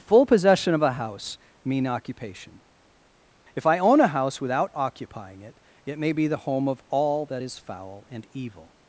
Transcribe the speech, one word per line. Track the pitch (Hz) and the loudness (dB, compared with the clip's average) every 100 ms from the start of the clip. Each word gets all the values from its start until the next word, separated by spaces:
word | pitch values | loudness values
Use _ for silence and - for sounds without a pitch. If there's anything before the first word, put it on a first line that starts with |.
Full | - 214 | 6 6
possession | 277 220 190 190 - | 8 6 6 4 4
of | 156 | 2
a | 147 | 2
house | 127 113 101 - - _ _ | 0 -8 -10 -14 -16 _ _
mean | 131 135 131 | -4 -2 -2
occupation: | 120 - 123 110 92 - - _ _ _ _ _ _ _ _ _ | -4 -8 -14 -14 -14 -20 -20 _ _ _ _ _ _ _ _ _
if | - 156 | -2 0
I | 175 | 2
own | 190 285 | 4 6
a | 233 | 4
house | 143 135 - | 2 -4 -4
without | 131 131 190 | -4 -2 -2
occupying | 156 135 - 104 117 95 98 | -4 -6 -6 -16 -16 -18 -18
it, | 107 _ _ _ | -20 _ _ _
it | - 151 | -14 -4
may | 156 | -4
be | 156 156 | -2 -2
the | 147 | -2
home | - 135 135 | -4 -2 -2
of | 131 _ | -6 _
all | 135 147 147 147 | -2 -2 -2 -6
that | 131 | -10
is | 127 - | -10 -14
foul | - 92 95 101 101 | -16 -16 -16 -18 _
and | 120 - | -16 -14
evil. | 139 123 90 78 _ | -12 -12 -14 -20 _